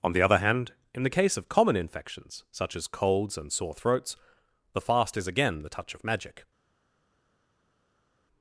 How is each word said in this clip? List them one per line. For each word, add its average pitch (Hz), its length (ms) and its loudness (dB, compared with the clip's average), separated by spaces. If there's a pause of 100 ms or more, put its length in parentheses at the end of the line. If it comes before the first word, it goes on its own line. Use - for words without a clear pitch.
On 90 100 0
the 90 80 4
other 95 180 6
hand, 117 340 0 (200)
in 127 100 -6
the 131 60 0
case 190 280 0
of - 120 -10
common 208 260 4
infections, - 760 -8
such - 240 -6
as 85 120 -6
colds 98 500 0
and 76 140 -10
sore 82 220 -4
throats, - 420 -2 (580)
the - 80 -2
fast 120 360 2
is 92 100 -4
again 95 340 0
the 73 80 -12
touch - 240 -12
of - 100 -16
magic. - 420 -4 (2000)